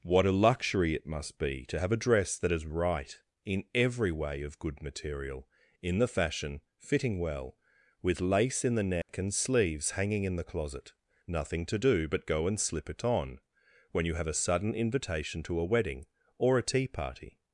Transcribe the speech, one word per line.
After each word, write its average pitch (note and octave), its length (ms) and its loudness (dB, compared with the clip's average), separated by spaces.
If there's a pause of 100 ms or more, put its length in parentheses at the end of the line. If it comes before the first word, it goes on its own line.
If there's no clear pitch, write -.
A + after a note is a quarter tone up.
WHAT F#2 220 6
a G2 60 6
luxury F#2+ 640 4
it - 100 -6
must D2+ 320 -8
be C#2 300 -2
to D#2 120 -2
have F2+ 140 0
a A2+ 60 4
dress A2 420 2
that F2 140 2
is D#2+ 120 0
right D#2+ 560 -2 (240)
in G2 200 -2 (100)
every A#2+ 380 2
way D2 300 -4
of C#2+ 180 -8
good D2 200 -6
material, C#2 680 -8 (340)
in F2+ 160 0
the A#2+ 80 4
fashion, D#2 540 -2 (160)
fitting B2 420 -2
well, C#2+ 380 -4 (460)
with F2+ 180 2
lace G2 420 2
in B2 120 2
the G#2+ 80 2
neck F2+ 340 -2
and G2 160 -2
sleeves F#2 580 0
hanging G2+ 320 0
in F#2 120 0
the E2+ 80 -4
closet; D2 500 -6 (320)
nothing E2 400 -2
to G#2+ 140 -2
do G2+ 320 4
but F2 180 -2
go D#2+ 180 0
and G#2 140 0
slip - 300 -4
it - 160 -8
on D#2 340 -2 (540)
when E2+ 120 2
you E2 100 0
have E2 120 -2
a D#2 160 -2
sudden F2+ 320 0
invitation A2 680 -2
to E2+ 160 -4
a E2+ 80 0
wedding F2 400 -2 (320)
or B2+ 200 4
a A2+ 60 0
tea C3 260 -2
party C2 500 -8 (140)